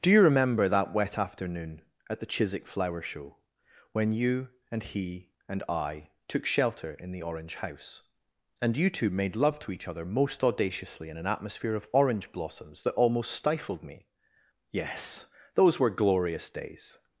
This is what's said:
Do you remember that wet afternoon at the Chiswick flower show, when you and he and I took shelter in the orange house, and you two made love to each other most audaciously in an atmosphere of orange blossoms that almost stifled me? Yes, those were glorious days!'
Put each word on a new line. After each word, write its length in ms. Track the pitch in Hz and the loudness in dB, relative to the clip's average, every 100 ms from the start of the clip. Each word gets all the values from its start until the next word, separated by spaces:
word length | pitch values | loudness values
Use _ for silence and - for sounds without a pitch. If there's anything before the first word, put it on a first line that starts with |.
Do 80 | 175 | 8
you 140 | 214 | 8
remember 440 | 175 139 131 117 98 | 8 6 4 4 4
that 280 | 98 95 | 4 2
wet 240 | 104 101 - | 0 0 -2
afternoon 640 | 95 - 90 87 82 78 _ _ - | -4 -4 -6 -4 -8 -10 _ _ -10
at 100 | 110 | -8
the 60 | |
Chiswick 400 | - - 104 95 | -4 0 0 0
flower 380 | - 101 90 85 | -6 -4 -4 -4
show, 320 | - 78 71 - _ _ _ - _ | -8 -10 -12 -16 _ _ _ -20 _
when 200 | 113 107 | 0 0
you 380 | 110 123 127 131 _ _ | 2 0 0 -4 _ _
and 100 | 117 | -8
he 480 | - 104 92 90 - _ - | -4 -4 -4 -8 -14 _ -8
and 140 | 98 - | -6 -2
I 380 | 82 73 76 78 _ - | -2 -2 -6 -14 _ -6
took 160 | 139 | -4
shelter 520 | - - 123 - 80 | 0 2 0 -2 -10
in 160 | 73 90 | -8 -8
the 100 | 92 | -6
orange 360 | 82 82 80 - | -6 -6 -8 -8
house, 440 | 92 73 - - _ _ _ _ _ _ | -8 -8 -12 -14 _ _ _ _ _ _
and 120 | 120 | -2
you 140 | 117 185 | 2 0
two 220 | - 107 | 2 0
made 240 | 92 98 | 0 -2
love 240 | 104 147 151 | 2 0 0
to 120 | - | -8
each 160 | 92 - | -8 -8
other 160 | 80 | -8
most 400 | 85 117 139 - | -4 0 0 2
audaciously 680 | 127 110 98 - 92 - 80 | 0 2 0 -2 -8 -8 -8
in 80 | 80 | -6
an 100 | 92 | -2
atmosphere 480 | 107 104 - 113 | -2 -4 -4 -2
of 120 | 107 - | -2 2
orange 380 | 135 139 110 - | 2 4 0 -4
blossoms 500 | 90 80 - 78 76 | -8 -6 -8 -10 -4
that 140 | - | -2
almost 340 | - 120 120 117 | 2 2 2 -2
stifled 540 | - 151 160 - - | 0 0 -2 -4 -8
me? 240 | 71 - _ _ _ _ _ _ _ | -8 -16 _ _ _ _ _ _ _
Yes, 560 | 95 80 - - - - - - | -6 -2 -2 0 -2 -6 -20 -4
those 260 | - 185 151 | 6 6 6
were 120 | 123 | 2
glorious 580 | 104 104 92 87 82 - | 4 4 4 2 -2 -4
days!' 480 | - 73 80 - - _ _ | -4 -10 -8 -8 -8 _ _